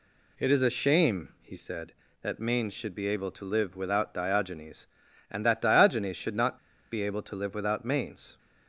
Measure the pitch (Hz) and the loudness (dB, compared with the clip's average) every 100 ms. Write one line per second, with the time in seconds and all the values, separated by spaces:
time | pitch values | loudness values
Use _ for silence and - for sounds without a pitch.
0 | _ _ _ _ 131 139 127 - 139 160 | _ _ _ _ 2 4 2 2 4 6
1 | 151 95 80 _ - 90 - 87 82 _ | 4 2 -6 _ -14 -12 -8 -8 -8 _
2 | _ _ 104 - 113 123 110 - 107 92 | _ _ -6 -4 -2 0 -2 -6 -8 -4
3 | 101 104 95 - 95 110 98 92 92 101 | -2 -2 -4 -6 -2 -2 -2 -4 -2 0
4 | - 90 90 104 95 82 78 - - _ | 0 -4 0 0 0 -8 -12 -16 -20 _
5 | _ _ _ 107 110 113 113 123 190 131 | _ _ _ 0 0 2 4 6 6 4
6 | 98 90 - 107 123 - _ _ _ 110 | -2 -4 -4 0 -2 -2 _ _ _ -4
7 | 104 101 - 98 101 104 104 107 117 139 | -2 -4 -6 -6 -4 -2 -2 -2 -2 -2
8 | 87 - - - _ _ | -4 -10 -18 -20 _ _